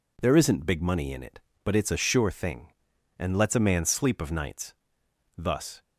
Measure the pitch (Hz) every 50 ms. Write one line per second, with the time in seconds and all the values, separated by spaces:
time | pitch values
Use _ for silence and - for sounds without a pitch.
0 | _ _ _ - - 120 139 165 151 - 104 67 76 85 92 76 85 90 92 85
1 | 71 69 67 64 64 - _ - _ _ _ _ _ 104 98 107 101 - 85 -
2 | - - - 127 113 92 - - - 87 67 60 82 - _ _ _ _ _ _
3 | _ _ _ - 90 92 92 98 107 - - 123 107 101 92 87 80 - - -
4 | - 135 - - 82 71 82 80 73 64 - - - - _ _ _ _ _ _
5 | _ _ _ _ _ _ _ - 82 87 73 69 - - - - _ _ _